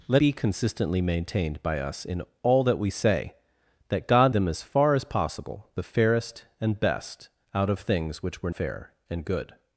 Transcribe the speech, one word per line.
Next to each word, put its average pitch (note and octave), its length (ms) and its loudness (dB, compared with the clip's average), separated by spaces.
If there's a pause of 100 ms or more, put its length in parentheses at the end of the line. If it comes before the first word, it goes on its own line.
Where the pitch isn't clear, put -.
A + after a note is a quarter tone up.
Let C3+ 140 4
be D3 140 4
consistently F#2 680 0
maintained E2+ 640 0
by D#2 160 -2
us C#2 260 -8
in F2+ 180 -4 (200)
all C3 220 4
that A2+ 140 2
we G2+ 120 0
say F#2+ 440 0 (540)
that G2 200 -2
God B2 260 6
them G2 160 2
as D#2+ 140 -4
far C#3+ 320 2
as C3 100 0
possible - 720 -6
the F2+ 100 -4
fairest A2+ 640 0 (140)
and G#2+ 200 -2
best, - 500 -4 (240)
out G2 160 0
of G2 100 -2
things D#2+ 420 -2
which - 200 -6
were F2 120 -4
fair - 400 -6 (160)
and E2 140 -4
good. F2 300 -4 (220)